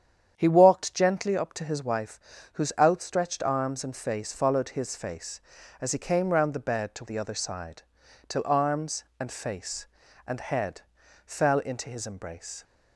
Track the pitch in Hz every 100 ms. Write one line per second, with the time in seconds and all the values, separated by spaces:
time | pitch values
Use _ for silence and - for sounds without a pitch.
0 | _ _ _ _ 165 165 190 185 - -
1 | 185 190 202 190 143 - 151 147 127 113
2 | 107 - - - - - 147 - 156 180
3 | - 180 175 - - 135 131 135 135 -
4 | - 107 107 - 135 135 123 139 123 -
5 | 98 85 - - _ - - - 131 139
6 | - 175 185 165 151 139 123 117 107 -
7 | 117 107 104 104 - 90 82 - _ _
8 | - - _ 143 - 143 147 147 156 -
9 | _ _ 127 - 127 95 - - - _
10 | - - - 127 - 135 98 - _ _
11 | _ - _ - 151 139 - 123 - 123
12 | 110 95 85 85 - - _ _ _